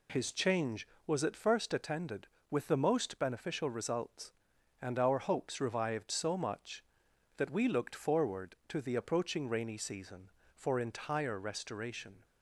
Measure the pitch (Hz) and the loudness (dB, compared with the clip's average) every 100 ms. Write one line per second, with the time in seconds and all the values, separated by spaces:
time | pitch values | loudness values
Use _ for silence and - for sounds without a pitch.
0 | - 139 117 - 190 185 139 107 - - | -2 -2 -2 2 4 4 2 -2 -8 -12
1 | - 147 135 - 214 226 - - - 156 | 0 2 2 2 4 4 2 -2 -2 -4
2 | 165 101 - _ _ 143 - 143 151 240 | -4 -8 -10 _ _ -2 4 4 6 4
3 | - - 139 120 180 - 151 117 - 120 | 0 -2 -2 -2 -6 -2 -2 -2 -2 -2
4 | - - - _ _ _ _ _ 127 123 | -4 -12 -18 _ _ _ _ _ -4 2
5 | 127 135 - 156 - - 131 117 113 110 | 4 4 2 0 -2 -2 0 2 0 -2
6 | - - 160 185 127 101 - - _ _ | -2 -2 0 0 -2 -4 -8 -16 _ _
7 | _ _ _ - 139 160 247 135 - - | _ _ _ -4 -2 2 4 2 0 -4
8 | - 156 135 95 92 - _ 156 131 120 | 2 4 2 -2 -8 -16 _ -4 0 -2
9 | - 165 175 165 131 113 113 107 - 101 | 2 0 2 -2 0 0 -2 -6 -6 -8
10 | 95 92 95 _ _ _ 147 127 117 - | -10 -14 -18 _ _ _ 0 2 0 -4
11 | - 151 143 101 104 101 - 107 117 117 | -4 -2 0 -2 -4 -6 -8 -6 -6 -8
12 | 95 101 _ _ | -12 -18 _ _